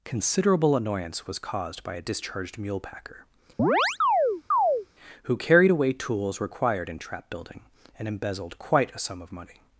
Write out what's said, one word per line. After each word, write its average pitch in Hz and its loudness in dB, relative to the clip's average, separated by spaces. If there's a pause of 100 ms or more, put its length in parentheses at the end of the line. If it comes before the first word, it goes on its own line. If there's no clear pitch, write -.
Considerable 160 2
annoyance 101 -4
was 95 -8
caused 87 -8
by 90 -8
a 90 -8
discharged 98 -6
mule 101 -4
packer, - -16 (2000)
who 123 0
carried 180 8
away 139 2
tools 101 -2
required 98 -2
in 82 -8
trap - -12
building, - -12 (360)
and 110 -6
embezzled 98 -6
quite - 0
a - -12
sum 90 -10
of 82 -14
money. 87 -14 (200)